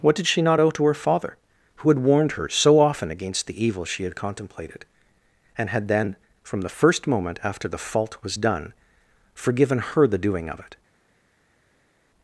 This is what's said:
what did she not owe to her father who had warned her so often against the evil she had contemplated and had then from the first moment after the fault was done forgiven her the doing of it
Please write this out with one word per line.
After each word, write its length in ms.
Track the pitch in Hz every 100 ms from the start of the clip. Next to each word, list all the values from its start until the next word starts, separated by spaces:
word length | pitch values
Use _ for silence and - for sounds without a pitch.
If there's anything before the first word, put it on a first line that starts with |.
what 140 | 151
did 100 | 151
she 160 | 170 -
not 200 | 165 160
owe 120 | 156
to 140 | - 147
her 80 |
father 420 | 143 151 165 - - _ _ _ _
who 140 | 151
had 100 | 143
warned 320 | 127 143 156
her 160 | - 76
so 320 | - 147 151
often 320 | 147 143 82
against 340 | 85 95 95 -
the 200 | 110 113
evil 180 | 95
she 200 | 82 -
had 120 | 92 -
contemplated 720 | 101 98 104 - 80 - - _ _ _ _ _ _ -
and 120 | 104
had 200 | 117 104
then 260 | 107 107 98 _ _
from 200 | - 101
the 80 | 92
first 360 | - 160 170 -
moment 320 | 117 87 85
after 240 | 104 95 98
the 100 | 85
fault 380 | - 110 110 -
was 140 | 98
done 400 | 98 110 85 76 _ _ _ _ _ _
forgiven 460 | - - 123 135 127
her 280 | - 160 135
the 120 | 98
doing 300 | 101 92 82
of 100 | -
it 180 | - - _ _ _ _ _ _ _ _ _ _ _ _ _ _